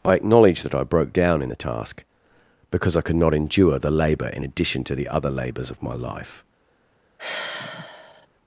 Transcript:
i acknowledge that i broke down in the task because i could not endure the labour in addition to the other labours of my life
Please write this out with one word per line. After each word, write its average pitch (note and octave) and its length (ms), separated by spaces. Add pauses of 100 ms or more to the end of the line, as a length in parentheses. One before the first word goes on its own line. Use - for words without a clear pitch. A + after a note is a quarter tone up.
i F#2 120
acknowledge G#2 480
that - 120
i C#2 80
broke D#2 300
down F2 280
in B1+ 100
the B1+ 80
task - 480 (680)
because F2 260
i D#2+ 40
could E2 160
not D#2+ 180
endure D#2 440
the D2 120
labour D#2 380
in - 160
addition C2+ 420
to C#2 100
the C2+ 140
other C#2+ 220
labours B1+ 400
of - 120
my A#1+ 120
life - 500 (2000)